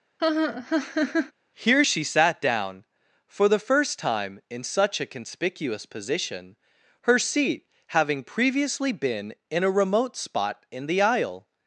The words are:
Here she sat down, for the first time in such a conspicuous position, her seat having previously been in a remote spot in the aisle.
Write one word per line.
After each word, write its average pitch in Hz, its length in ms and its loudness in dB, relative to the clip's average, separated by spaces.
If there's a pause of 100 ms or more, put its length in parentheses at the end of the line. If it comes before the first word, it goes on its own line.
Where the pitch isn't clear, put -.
(1500)
Here 269 300 4
she 165 200 0
sat 160 380 4
down, 98 420 -2 (440)
for - 200 2
the 208 120 4
first 269 400 0
time 104 500 -4
in 120 140 -10
such 202 360 0
a 139 80 -4
conspicuous 131 760 -6
position, 104 720 -8 (460)
her 240 160 4
seat 233 500 -2 (200)
having 147 340 2
previously 269 680 0
been 113 440 -4 (160)
in 170 120 0
a 190 80 2
remote 202 460 2
spot - 540 -4
in 131 160 -10
the 185 160 2
aisle. 147 440 0 (200)